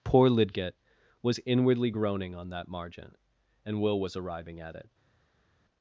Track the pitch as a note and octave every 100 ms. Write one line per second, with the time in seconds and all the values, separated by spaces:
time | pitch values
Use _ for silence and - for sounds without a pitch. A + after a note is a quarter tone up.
0 | - C3 B2+ A#2 G#2 G2+ F2+ _ _ _
1 | _ _ B2 A#2+ - B2 B2+ A#2+ B2 G#2+
2 | G#2 G2 F#2 F2 F2+ F2+ E2+ F2 E2+ -
3 | - _ _ _ _ _ G#2+ G#2+ G#2 G2+
4 | F#2 F#2+ F2+ E2 E2 E2 D#2+ E2 - _
5 | _ _ _ _ _ _ _ _